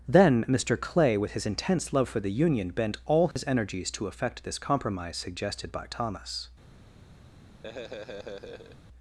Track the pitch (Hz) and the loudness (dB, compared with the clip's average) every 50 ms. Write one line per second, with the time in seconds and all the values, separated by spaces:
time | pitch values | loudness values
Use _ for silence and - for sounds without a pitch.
0 | - - 123 175 196 160 127 117 - - 131 120 - - 123 - - - - 175 | -4 8 8 8 10 10 6 4 4 2 2 2 2 0 0 0 0 0 4 4
1 | 160 127 107 101 104 92 - 110 - 110 98 - - - 190 147 - - - 139 | 6 6 4 4 0 0 -2 -4 -4 -4 -4 -4 0 0 0 0 0 0 0 0
2 | 127 - - 117 101 98 98 120 160 175 147 110 92 90 87 - 113 107 101 - | 0 2 -2 -4 -2 -2 0 2 2 2 2 2 -2 -2 -2 -2 -2 -2 -4 -6
3 | - - 151 160 180 165 - - - 143 131 123 107 98 - 92 85 - - - | -2 2 4 4 4 2 0 -4 -2 0 0 0 0 -2 -4 -6 -6 -6 -6 -6
4 | 107 95 - - 131 117 - - - 95 - - - - 143 131 - 113 101 87 | -6 -8 -4 -4 -6 -6 -6 -8 -10 -10 -10 -8 -2 0 0 0 0 -4 -4 -4
5 | 87 85 85 - - 95 87 - 101 101 - - - 82 - - - - - - | -6 -8 -8 -8 -10 -8 -8 -6 -6 -6 -6 -8 -12 -10 -10 -10 -10 -10 -6 -6
6 | 120 113 95 - - - - - - - - - - - - - - - - - | -4 -6 -6 -8 -10 -10 -10 -10 -12 -14 -18 -20 -20 -20 -20 -20 -20 -20 -20 -20
7 | - - - - - - - - - - - - - 110 113 127 117 107 120 107 | -20 -20 -20 -20 -20 -20 -20 -20 -20 -20 -20 -18 -16 -14 -12 -12 -12 -12 -12 -12
8 | 104 - 107 101 - 117 101 98 - - - - - - - - - - - - | -12 -12 -12 -12 -12 -12 -12 -12 -12 -14 -16 -16 -18 -20 -20 -20 -20 -20 -20 -20